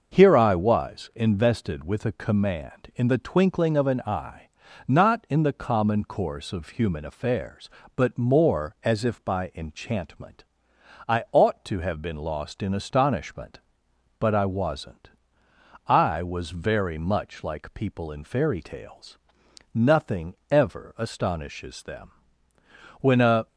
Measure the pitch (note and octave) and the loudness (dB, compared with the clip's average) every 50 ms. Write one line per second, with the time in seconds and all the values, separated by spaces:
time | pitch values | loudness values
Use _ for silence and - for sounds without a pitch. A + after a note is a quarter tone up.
0 | _ _ - - F#3+ G3+ E3 B2 A2+ G#2+ F#2+ F2 F2 A2+ A2 E2+ C#2 A#1 - - | _ _ 8 8 10 10 10 8 6 6 4 2 4 2 2 2 0 -6 -12 -18
1 | - - _ - A2+ A2+ G#2 G2 A#2+ A#2+ A2+ - _ - E2 C#2 C#2+ D#2+ G#2 G#2 | -20 -20 _ -2 0 2 2 4 2 2 2 0 _ -8 -8 -8 -6 -6 -6 -4
2 | - A2 - - - - G#2+ G2+ G2+ G2+ F2+ D#2 C2+ A#1 - _ - - _ - | -4 -8 -8 -6 -4 -2 0 0 0 0 -2 -6 -10 -14 -18 _ -20 -16 _ -2
3 | B2 A#2+ C3 A#2+ - - - F3+ F#3+ F#3+ - - E3+ E3 D#3 D3 C3+ C3+ C3 B2+ | 0 0 0 -2 -2 -2 0 2 2 2 2 0 -2 0 2 0 0 0 -2 -2
4 | - G#2+ G2+ D#2+ C2+ - - - - _ _ _ _ - - - - - B2+ D#3+ | -4 -4 -6 -6 -6 -10 -16 -20 -20 _ _ _ _ -20 -20 -12 -2 0 4 4
5 | G3 A3 A#3 A3+ _ _ C#3 D#3 D#3 C#3+ - - - - A#2+ G#2+ G#2 G#2+ G#2+ G#2+ | 4 4 2 0 _ _ 0 2 2 0 -2 -4 -4 -2 0 2 2 2 2 0
6 | G2+ - - - F#2+ D#2 D2 D2 - - - F2 D#2+ - - - A#2 G2+ E2+ F2 | -2 -4 -6 -6 -6 -4 -6 -10 -10 -10 -10 -10 -10 -10 -2 0 0 0 0 -4
7 | D2+ C#2+ - _ - A#2+ B2 G2+ C2 A1+ - _ - - - - - - _ - | -8 -12 -12 _ -4 -2 -2 -2 -4 -10 -14 _ -20 -20 -20 -20 -20 -12 _ 0
8 | B2+ A#2+ - - A#2+ B2 C3 D3+ E3+ D3+ G2+ D2+ D2+ - - _ - A2+ A2+ G#2 | 0 0 0 -2 0 2 4 4 4 4 2 0 -4 -6 -10 _ -2 -2 0 0
9 | A#2 A#2+ G#2+ _ _ - G2 F#2 F#2 F2 _ - D#2+ D#2 - - - - A#2+ G2 | 0 -4 -4 _ _ -4 -4 -4 -4 -6 _ -10 -10 -10 -12 -14 -8 -6 -6 -6
10 | E2 - - _ - - - - _ _ _ _ _ _ _ _ _ - - - | -6 -10 -14 _ -20 -20 -20 -20 _ _ _ _ _ _ _ _ _ -20 -20 -16
11 | - - A2+ A#2 A2 _ - D3 G3 A3+ - _ _ - A2+ F2+ E2+ F#2 E2 D#2 | -4 -2 -2 -2 -2 _ 4 4 4 4 2 _ _ -6 -6 -4 -4 -4 -6 -4
12 | D#2 E2+ D#2 D2 D2+ E2 D#2 D2 D2 - - - G2+ G2 G2 G2+ - - - C3 | -6 -8 -8 -6 -6 -6 -6 -6 -6 -10 -8 -8 -4 -4 -4 -4 -6 0 2 2
13 | C3+ C#3+ A#2 D2+ - - - - - - - - _ _ _ _ _ _ _ _ | 2 2 0 -4 -6 -10 -14 -16 -16 -16 -20 -20 _ _ _ _ _ _ _ _
14 | _ _ _ _ A2+ A2 G#2 G#2 G2+ G2 F#2 G2 F#2+ D#2+ D2+ C#2+ - C2 - _ | _ _ _ _ -2 0 2 2 0 0 -2 -4 -4 -4 -6 -8 -12 -18 -20 _
15 | - - _ _ _ _ _ _ _ _ _ _ _ _ - - _ - B2 D3+ | -20 -20 _ _ _ _ _ _ _ _ _ _ _ _ -20 -20 _ 2 2 4
16 | E3 A#2 D#2+ D#2+ F2+ F2 F2+ F2 E2+ D#2+ F2 E2+ D#2+ G#2+ A2 G#2+ G2 F2 D#2+ D#2 | 4 2 0 -4 -4 -6 -6 -6 -8 -8 -10 -4 -2 0 0 0 0 -4 -6 -4
17 | E2 F2+ G#2 F#2 - _ - - - E2+ D#2 D#2 - - _ - A2+ F#2+ _ - | -2 0 0 -2 -2 _ -16 -10 -8 -8 -8 -8 -12 -16 _ -8 -8 -8 _ -10
18 | E2+ D#2 D2+ D2 D2 - - B2 D3+ D#3 A2+ E2 - - - B1 G#1+ - - _ | -10 -10 -10 -12 -12 -8 -4 -2 -2 -2 -4 -6 -8 -12 -14 -14 -14 -18 -20 _
19 | - - - _ _ _ _ _ _ _ _ - _ _ _ A2+ A2+ C3+ D#3 D#3 | -20 -20 -20 _ _ _ _ _ _ _ _ -20 _ _ _ 0 4 4 4 2
20 | - - A2+ F2+ D#2+ E2+ - _ _ _ C#3+ D3 C3 F2+ - C2+ - - - - | 2 -4 -8 -8 -8 -12 -14 _ _ _ 2 2 2 2 -2 -14 -18 -16 -10 -8
21 | A2+ - - - G#2 G2 F2 D#2+ C#2+ C#2 - - - B1+ - - - - D2 A#1 | -8 -8 -6 -6 -4 -4 -4 -4 -8 -10 -12 -14 -16 -16 -16 -16 -14 -14 -14 -14
22 | - - _ _ _ _ _ _ _ _ _ _ _ _ - - - - - _ | -16 -20 _ _ _ _ _ _ _ _ _ _ _ _ -20 -20 -20 -20 -16 _
23 | - C3 B2+ B2 B2 A#2 A2+ A2+ A2 _ _ | 2 4 4 6 6 4 4 2 0 _ _